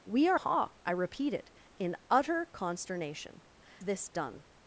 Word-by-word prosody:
'We 275 - +5
are 360 -3 +6
Haugh!' 320 - +2
I 175 - +1
repeated, 180 +11 -1 0.3
in 175 -3 -2
utter 330 +7 +5
consternation. 175 -4 -5 0.4
'This 195 0 -2
done?' - - -5
195 Hz, 130 wpm, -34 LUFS, 175-290 Hz, 0.4 s, are